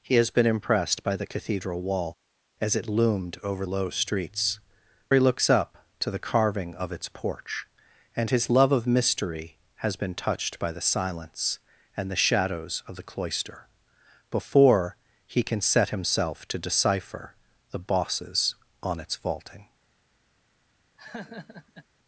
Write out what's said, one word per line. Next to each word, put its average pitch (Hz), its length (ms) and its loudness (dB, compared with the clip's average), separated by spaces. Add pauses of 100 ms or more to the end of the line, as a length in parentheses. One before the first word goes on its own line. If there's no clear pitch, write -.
He - 140 0
has 117 140 6
been 117 180 4
impressed 107 560 0
by 98 120 0
the 95 120 -4
cathedral 95 540 -2
wall 90 360 -2 (420)
as 107 160 0
it 110 140 -2
loomed 104 540 2
over 98 220 -4
low 95 260 -2
streets, - 680 -4 (540)
he 135 60 6
looks 131 300 2
up - 360 2 (140)
to - 100 -4
the 98 80 -6
carving 101 580 0
of 90 160 -6
its - 160 -8
porch - 580 -8 (500)
and 117 140 0
his 123 200 0
love 135 220 6
of 120 140 2
mystery 92 720 0 (180)
has 107 200 -2
been 92 180 -4
touched - 460 -4
by 85 120 -2
the 85 100 -8
silence 90 760 -4 (380)
and 95 160 -4
the 95 40 -2
shadows 95 680 0
of 92 100 -10
the - 60 -12
cloister, - 640 -8 (640)
before 110 680 6 (300)
he - 160 0
can 107 180 -2
set - 300 4
himself 90 560 -2
to - 120 -8
decipher - 760 -2 (380)
the 95 80 -6
bosses 90 760 -2 (300)
on 85 160 -2
its - 160 -10
vaulting. 92 520 -8 (2500)